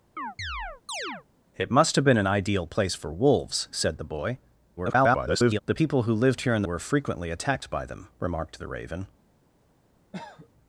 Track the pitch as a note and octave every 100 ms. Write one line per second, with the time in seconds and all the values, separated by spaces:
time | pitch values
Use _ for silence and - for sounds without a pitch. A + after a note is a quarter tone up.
0 | _ C6+ A#5+ F5+ - C6+ G5+ C5+ - A5
1 | - A#3+ _ _ _ - G2+ B2 D#3+ -
2 | C#3+ A#2 G2 G2+ G2 G2 F2 - F#2+ -
3 | D#2+ D#2+ C#3 G#2+ C#2 - - - F#2 D#2+
4 | D#2 D2+ F2 B2+ _ _ _ - F2+ B2+
5 | C3+ B2+ - - A#2+ G#2 - G#2 D#3 C#3
6 | A2 G#2+ C3 B2+ C3 A2+ F#2+ E2+ - D3
7 | C#3 F#2 E2+ E2+ - - - D2 C2 A1
8 | - _ F2 D#2+ D#2+ - C#2+ B1+ A#1+ E2+
9 | G2 _ _ _ _ _ _ _ _ _
10 | _ - A5+ - - _